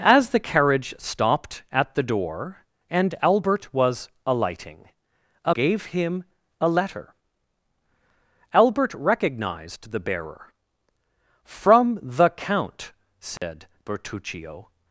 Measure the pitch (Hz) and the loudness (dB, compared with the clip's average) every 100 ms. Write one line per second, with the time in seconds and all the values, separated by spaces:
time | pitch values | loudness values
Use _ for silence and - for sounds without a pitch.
0 | 196 269 240 233 - 160 143 135 127 - | 6 4 4 -2 0 2 4 2 -2 -12
1 | - - 110 147 - - _ 131 139 - | -12 0 2 2 -2 -18 _ -2 0 -2
2 | 120 107 85 80 156 190 _ _ _ 175 | -2 -2 -2 -6 -10 -14 _ _ _ -2
3 | 190 - 160 208 196 202 - 131 127 123 | 0 0 2 2 0 -2 -2 0 0 0
4 | - _ - 123 98 85 82 78 - _ | -12 _ -2 0 0 -4 -14 -20 -20 _
5 | _ _ _ _ - 170 147 208 - 180 | _ _ _ _ -2 2 2 0 -2 -4
6 | 170 185 - _ _ _ 165 170 190 - | -2 -4 -8 _ _ _ 2 2 -2 -10
7 | - _ _ _ _ _ _ _ _ _ | -16 _ _ _ _ _ _ _ _ _
8 | _ _ _ _ _ 180 233 220 262 117 | _ _ _ _ _ 4 4 4 -4 -2
9 | 151 233 170 120 101 82 82 - 113 107 | 0 0 0 -2 -6 -6 -12 -16 -8 -6
10 | 90 90 80 78 - _ _ _ _ _ | -4 -6 -6 -16 -20 _ _ _ _ _
11 | _ _ _ _ _ - 190 226 240 214 | _ _ _ _ _ 0 6 6 6 -4
12 | 131 123 170 - - 202 95 - - _ | -6 2 2 2 -4 -2 -4 -10 -20 _
13 | _ _ - - 87 80 - _ - 104 | _ _ -14 -10 -10 -10 -20 _ -8 -8
14 | - 101 - 87 80 78 113 _ _ | -8 -12 -10 -14 -14 -16 -20 _ _